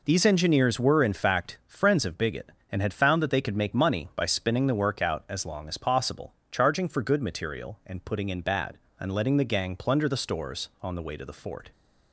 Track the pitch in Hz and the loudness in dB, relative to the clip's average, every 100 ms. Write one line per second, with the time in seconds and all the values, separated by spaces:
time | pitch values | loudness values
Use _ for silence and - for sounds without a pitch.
0 | - 175 214 185 175 147 127 110 123 156 | 4 4 6 4 4 6 4 4 4 4
1 | 117 98 101 92 - - _ - 202 185 | 4 2 2 2 -2 -20 _ 0 4 4
2 | 92 82 113 71 - _ _ 98 101 - | 0 -2 -2 -2 -12 _ _ -2 -2 2
3 | 139 160 156 135 - 101 104 117 160 95 | 4 4 2 0 0 -2 0 2 2 0
4 | - - 87 - - 120 135 107 101 104 | -6 -4 -2 -2 0 0 0 2 0 0
5 | 87 78 - 98 87 76 78 - - 127 | -2 -2 -6 -8 -8 -10 -10 -6 -2 0
6 | - - - _ _ - 131 165 180 143 | -2 -8 -12 _ _ 0 2 2 -2 -4
7 | 117 147 110 - 80 67 62 104 - 92 | 0 0 0 -4 -8 -8 -10 -14 -12 -12
8 | - 104 101 90 87 98 - - _ _ | -6 -4 -4 -4 -2 -2 -4 -10 _ _
9 | 95 98 113 143 127 104 92 92 - 143 | -4 -2 2 2 2 -2 -2 -4 -2 0
10 | 151 131 - 85 71 73 - _ 92 87 | 0 -4 -4 -4 -4 -8 -12 _ -8 -6
11 | 80 76 65 - 98 65 - _ _ _ | -6 -8 -10 -12 -12 -12 -14 _ _ _
12 | _ | _